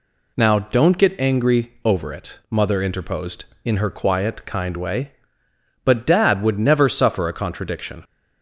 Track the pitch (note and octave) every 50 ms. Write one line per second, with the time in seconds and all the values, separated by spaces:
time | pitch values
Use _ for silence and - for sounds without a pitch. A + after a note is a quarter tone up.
0 | _ _ _ _ _ _ _ - A#2 A2 G#2+ G#2 G2+ - - A#2+ C#3 F3+ F#3 -
1 | G3 F#3 F#3+ - C3 C3+ C3+ B2+ A#2 B2 B2 A#2+ A#2 - _ _ _ A2+ G2 F2
2 | D#2 D2 C#2+ D#2+ - - - - _ _ A2 G#2+ G#2+ F#2+ G#2 F#2+ F#2+ F#2+ F#2 F#2+
3 | E2+ - F#2+ E2 F2 F2+ - - - _ _ _ _ A2+ A2 F#2+ G#2+ G2 - -
4 | - G2 F#2 F#2 G2 A2 A2 - - - - G2 F2+ F2+ F2+ F2+ F2 F2+ F#2 A#2
5 | C#3 - _ _ _ _ _ _ _ _ _ _ _ _ _ _ _ C3 B2+ A2+
6 | A2+ - E3 G#3 A3+ D#3 G2+ G2 G#2 A2 G#2 G2+ G#2+ C3+ D3+ C#3+ C#3+ C3 - -
7 | C#3 A2 - - F2 E2 F2 - G#2 F2+ F2 - G2 E2+ F2 - - - - -
8 | - _ _ _ _ _ _ _